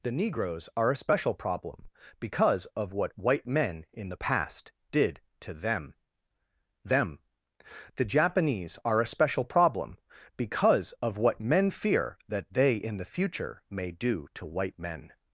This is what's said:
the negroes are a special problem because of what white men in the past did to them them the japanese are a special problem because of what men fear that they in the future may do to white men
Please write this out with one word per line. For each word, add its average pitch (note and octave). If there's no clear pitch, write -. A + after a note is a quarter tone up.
the B2
negroes A2+
are A2+
a C#3
special -
problem -
because A2
of G2+
what G2
white B2
men A2
in G2+
the F2+
past -
did A2+
to -
them E2
them G2+
the -
japanese C3+
are A2
a A#2
special C#3+
problem A#2
because B2
of A2
what A2+
men E3+
fear A2
that G2+
they B2+
in G#2+
the G#2
future F3
may F#2
do F2+
to -
white F2
men E2